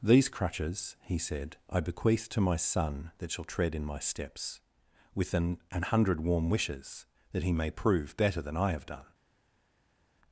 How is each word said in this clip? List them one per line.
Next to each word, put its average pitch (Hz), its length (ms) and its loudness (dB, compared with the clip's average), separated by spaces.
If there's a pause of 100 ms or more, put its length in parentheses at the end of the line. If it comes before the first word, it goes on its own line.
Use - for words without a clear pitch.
These 113 260 8
crutches," - 720 -4
he 87 160 -2
said, 73 380 -6 (120)
"I 92 100 0
bequeath 98 500 0
to - 120 0
my 90 160 4
son 80 640 -2
that 85 100 -8
shall - 160 -8
tread 85 300 0
in 78 100 -4
my 73 140 -6
steps, - 600 -8 (540)
with 95 220 -2
an 85 340 0
an 87 140 -4
hundred 95 400 2
warm 85 280 2
wishes 76 560 -4 (280)
that 90 100 0
he 87 80 0
may 80 200 2
prove 82 440 0
better 98 260 2
than 73 160 -6
I 95 140 2
have 76 160 -4
done." 67 220 -14 (1200)